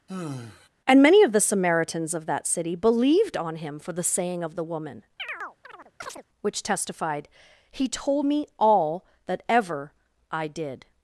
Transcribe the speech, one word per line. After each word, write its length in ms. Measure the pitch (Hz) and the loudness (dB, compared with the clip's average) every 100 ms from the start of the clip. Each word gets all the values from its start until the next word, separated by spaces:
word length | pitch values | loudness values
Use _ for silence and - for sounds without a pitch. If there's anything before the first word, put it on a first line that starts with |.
| _ 190 160 131 113 98 _ _ - | _ -10 -8 -10 -12 -18 _ _ 4
And 160 | 269 | 6
many 200 | 285 403 | 8 8
of 100 | 359 | 6
the 80 | 208 | 4
Samaritans 760 | - 202 180 165 165 170 160 | 2 0 2 2 0 -4 -4
of 120 | 170 160 | -6 -4
that 220 | 143 - | -4 -4
city 280 | - 165 180 | -4 -4 0
believed 640 | 226 233 262 349 415 180 | 2 2 4 4 2 -2
on 180 | 170 160 | -6 -8
him 240 | 156 147 | -10 -10
for 140 | - | -8
the 100 | 175 | -4
saying 400 | 170 - 180 175 | -2 -2 -2 -4
of 120 | 165 170 | -6 -6
the 80 | |
woman, 420 | 165 160 156 - _ - 453 359 339 _ 494 403 - _ - 285 - _ | -8 -8 -8 -14 _ -16 -14 -12 -14 _ -20 -20 -20 _ -16 -16 -20 _
which 200 | 208 - | -6 -6
testified, 640 | - 190 - - 165 151 147 _ - _ _ | -4 -2 -4 -6 -4 -4 -8 _ -20 _ _
He 180 | - 262 | -6 -6
told 380 | - - 285 | -4 -2 0
me 220 | 277 294 294 - | 0 -2 -4 2
all 460 | 220 208 151 175 _ _ - | 4 4 2 -4 _ _ -8
that 160 | 180 - | -8 0
ever 440 | 233 180 147 143 _ _ _ _ | 0 0 -8 -10 _ _ _ _
I 180 | 160 156 | -8 -6
did. 360 | 151 147 127 - _ | -8 -8 -10 -18 _